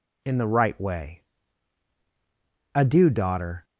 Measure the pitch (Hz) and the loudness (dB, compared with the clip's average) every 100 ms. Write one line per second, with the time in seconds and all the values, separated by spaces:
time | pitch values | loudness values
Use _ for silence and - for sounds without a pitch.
0 | _ _ 135 127 110 113 113 - 98 87 | _ _ -6 -4 0 2 0 -2 -8 -8
1 | 76 82 _ _ _ _ _ _ _ _ | -10 -18 _ _ _ _ _ _ _ _
2 | _ _ _ _ _ _ _ 143 139 160 | _ _ _ _ _ _ _ 0 2 4
3 | 175 113 92 92 85 85 _ | 4 2 -2 -4 -6 -10 _